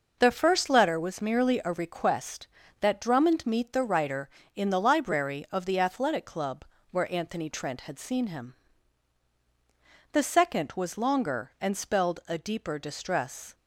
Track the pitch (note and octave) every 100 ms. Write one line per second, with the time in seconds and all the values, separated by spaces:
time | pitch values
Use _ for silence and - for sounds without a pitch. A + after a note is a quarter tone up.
0 | _ _ B3 - D#4+ F4+ - C4 F#3 E3
1 | F3 - G#3+ A#3 B3+ B3 F3 F3 E3+ -
2 | G3 B2+ - - - _ - _ G#3 G3+
3 | A3 B3+ E4 E4 A#3+ A3+ A#3+ C4 B3 F3
4 | D3 C3+ C#3+ - _ - G3+ F#3 A3 D4+
5 | B3 D3+ C#3 C#3 - F#3+ F3+ F#3 F#3 -
6 | C4+ D4 - E3+ C#3 C#3 - _ _ F3+
7 | E3 F3 E3 F3 D#3 - D#3 B2+ - C#3+
8 | - B3+ A#3 D#3+ A#2+ - _ _ _ _
9 | _ _ _ _ _ _ _ _ _ -
10 | _ D4+ - E4+ F4 G#3 C#3+ - F3+ -
11 | A#3+ C#4 F3 B2 B2 _ G3 G3 - G3+
12 | F3 E3+ - E3+ G#3 A3 - D3+ F#3+ -
13 | - E3+ B2 - - _